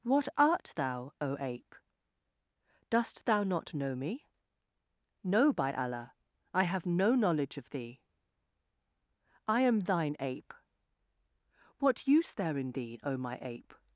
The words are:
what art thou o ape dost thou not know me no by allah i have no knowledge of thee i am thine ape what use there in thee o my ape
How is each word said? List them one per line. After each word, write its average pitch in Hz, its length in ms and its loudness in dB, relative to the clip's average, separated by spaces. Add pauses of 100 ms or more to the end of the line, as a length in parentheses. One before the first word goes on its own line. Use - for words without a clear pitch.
what 269 320 2
art 302 400 2
thou 127 460 -4
o 135 180 -2
ape 127 360 -6 (1120)
dost - 360 -2
thou 208 180 2
not 185 300 -2
know 139 220 -2
me 151 320 -6 (960)
no 214 300 4
by 139 200 0
allah 123 400 -6 (400)
i 185 100 2
have 180 220 -2
no 185 300 2
knowledge 165 420 0
of 127 120 -12
thee 123 320 -10 (1500)
i 226 140 2
am 240 200 4
thine 170 380 0
ape 131 340 -6 (1300)
what - 280 0
use 302 260 4
there 160 240 -2
in 131 140 -2
thee 117 320 -6
o 139 140 -2
my 127 240 -6
ape 123 320 -10 (220)